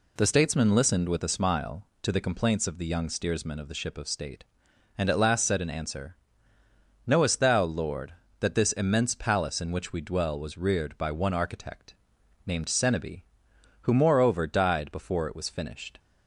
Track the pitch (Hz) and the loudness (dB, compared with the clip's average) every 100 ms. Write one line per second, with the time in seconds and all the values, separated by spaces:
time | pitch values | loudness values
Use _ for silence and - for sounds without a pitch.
0 | _ - 104 139 156 147 110 104 131 92 | _ 0 4 4 4 4 4 4 4 0
1 | 85 85 82 - 95 82 65 78 - _ | 0 0 -2 0 0 0 -2 -10 -14 _
2 | - 92 92 87 117 104 - 80 85 85 | -2 -2 -2 0 0 0 -2 -4 -2 -2
3 | 82 - 87 80 80 76 71 73 82 76 | -2 -4 -2 -2 -4 -8 -8 -8 -8 -8
4 | 71 - 73 60 - _ _ _ _ - | -8 -8 -8 -12 -20 _ _ _ _ -2
5 | 98 90 110 117 - 98 85 76 78 71 | 2 4 4 2 0 -2 -2 -6 -8 -10
6 | 69 - _ _ _ _ _ _ _ _ | -12 -18 _ _ _ _ _ _ _ _
7 | - 151 135 - 131 113 85 80 78 69 | 0 2 4 4 4 4 2 0 -2 -4
8 | 69 - _ _ 123 - 104 - 98 110 | -10 -16 _ _ 0 2 2 2 2 2
9 | 123 - 120 104 76 - 85 87 - 87 | 0 -2 0 0 0 -4 -4 -4 -4 -8
10 | 76 90 82 76 76 82 92 92 76 - | -2 -2 0 -4 -8 -2 0 0 -2 -4
11 | 78 78 95 87 87 - - - - _ | -4 0 0 0 -2 -6 -14 -14 -20 _
12 | _ _ _ _ - 85 80 - 127 107 | _ _ _ _ -6 -4 -2 0 2 0
13 | - 92 _ _ _ _ _ _ - 123 | -4 -14 _ _ _ _ _ _ 0 4
14 | 160 139 127 85 80 98 92 80 73 92 | 6 6 4 2 0 2 2 2 -2 -12
15 | - 87 78 80 - - 73 - - - | -4 -2 -2 -6 -10 -8 -10 -10 -16 -16
16 | _ _ | _ _